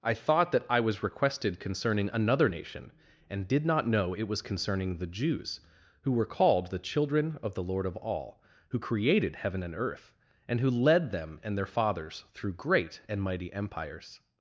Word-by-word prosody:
I 115 0 +2
thought 155 +9 +3
that - - +3
I 120 - +5
was 110 -3 0
requested 140 -10 0
concerning 100 +1 0
another 115 +4 +4
nation, - - -7 0.4
and 100 -1 -5
did 145 +4 +2
not 155 -7 +3
know 100 -5 +2
it 110 +1 -4
was 105 0 -2
concerning 95 -2 -2
the 90 -1 -5
Jews, 95 - -2 0.4
who 135 - +1
were 115 -4 +2
called 90 0 +4
the 95 - -4
Children 150 - 0
of 105 -3 -5
the 95 - -3
Lord 95 +1 -2
of 95 - -4
All, - - -6 0.3
who 125 - -2
created 125 - +2
heaven 95 -1 -3
and 85 -2 -7
earth, - - -5 0.3
and 120 0 0
who 135 0 +4
led 150 +4 +5
them 80 -4 -7
and 105 -2 -3
their 95 - -1
fathers 95 -6 -2
through 100 -2 -6
great - - +1
and 100 -2 -2
mighty 90 -2 -4
empires. 100 0 -8
105 Hz, 185 wpm, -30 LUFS, 95-125 Hz, 0.4 s, I